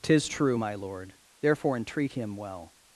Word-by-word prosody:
'Tis 155 -3 +6
true, 135 -5 +2
my 110 -3 -1
lord; 95 -1 -10 0.3
therefore 150 -1 +3
entreat 135 +5 -2
him 110 -6 -5
well. 95 -5 -11
110 Hz, 160 wpm, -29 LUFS, 95-140 Hz, 0.3 s, Tis